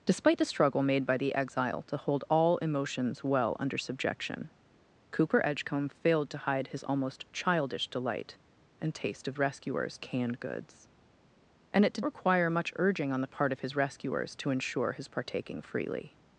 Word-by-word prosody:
Despite 300 - +5
the 320 - +5
struggle 150 - +3
made 135 -1 +3
by 130 0 +3
the 135 +1 0
exile 130 -2 0
to 145 - -5
hold 140 -1 -1
all 165 +2 +6
emotions 140 -4 -2
well 135 -2 +2
under 135 -1 -2
subjection, 125 +2 -3 0.6
Cooper 160 +10 +4
Edgecombe 145 0 -1
failed 155 -1 +2
to 150 - -7
hide 135 -2 -1
his 140 - -8
almost 135 0 -2
childish 160 -8 +1
delight 125 -2 -4 0.4
and 155 0 -2
taste - - -5
of 135 - -4
rescuers 140 -1 -1
canned 125 -1 -3
goods, - - -9 0.8
and 200 +1 +7
it - - +1
did 225 - -3
require 185 - +3
much 170 0 0
urging 175 -6 +2
on 130 - 0
the 130 - -1
part 140 -1 0
of 135 - -3
his 130 +2 -6
rescuers 140 -2 -1
to 145 - -3
ensure 130 -1 0
his - - -11
partaking - - -5
freely. - - -5
140 Hz, 170 wpm, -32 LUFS, 135-160 Hz, 0.8 s, and